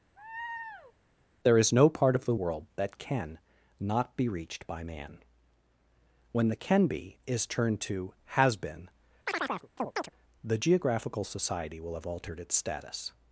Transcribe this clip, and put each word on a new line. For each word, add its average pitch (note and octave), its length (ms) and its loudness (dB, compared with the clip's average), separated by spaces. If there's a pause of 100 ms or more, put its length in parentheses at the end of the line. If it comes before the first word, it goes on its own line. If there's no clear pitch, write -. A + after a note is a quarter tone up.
(1400)
There A#2 160 6
is A2 140 4
no C3+ 160 8
part C3+ 260 2
of B2+ 100 -2
the A#2+ 100 2
world F2 340 -2 (100)
that G2+ 220 -4
can D#2+ 400 -6 (400)
not G#2+ 380 -2
be B2 120 0
reached E2+ 380 -6
by E2 160 -6
man. D#2+ 380 -10 (1120)
When A2+ 160 4
the A2+ 80 2
'can F#3+ 320 4
be' F#2 300 -6 (100)
is B2 180 -2
turned A2+ 360 0
to F#2+ 300 -4 (180)
'has C3+ 260 4
been' E2+ 340 -10 (1500)
the A2+ 140 2
Geographical B2 680 2
Society E2 560 -6
will E2 140 -6
have E2 120 -6
altered E2+ 320 -6
its - 160 -4
status. - 600 -6 (180)